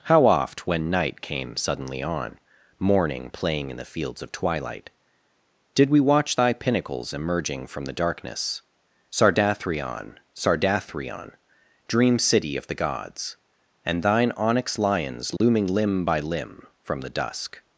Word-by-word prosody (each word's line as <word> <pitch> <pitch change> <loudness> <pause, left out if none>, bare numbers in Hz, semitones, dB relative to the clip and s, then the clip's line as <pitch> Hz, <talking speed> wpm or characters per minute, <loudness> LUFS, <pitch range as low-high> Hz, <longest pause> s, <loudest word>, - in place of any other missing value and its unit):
"How 160 -1 +8
oft - - +3
when 85 -2 -1
Night 90 0 0
came 65 -3 -6
suddenly 65 0 -3
on 85 +4 -5 0.4
Morning 85 -10 +1
playing 75 -4 -3
in 65 - -10
the 65 - -10
fields - - -7
of - - -13
Twilight - - -4 0.8
did 140 0 +6
we 150 0 +7
watch 145 +1 +4
thy 125 0 +4
pinnacles 115 - -2
emerging 75 -4 -3
from 70 - -9
the 70 - -7
darkness, 85 -1 -3 0.5
Sardathrion, 90 -11 +2 0.2
Sardathrion, - - -1 0.5
dream 120 +1 +5
city 75 -10 +3
of - - -8
the - - -6
gods, - - -5 0.5
and 85 0 0
thine 115 +5 +4
onyx 115 +2 0
lions 80 - 0
looming 110 -2 +3
limb 95 -1 +1
by 80 -3 +2
limb 80 +1 -6 0.2
from 65 - -5
the 65 - -9
dusk. - - -5
85 Hz, 140 wpm, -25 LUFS, 70-110 Hz, 0.8 s, How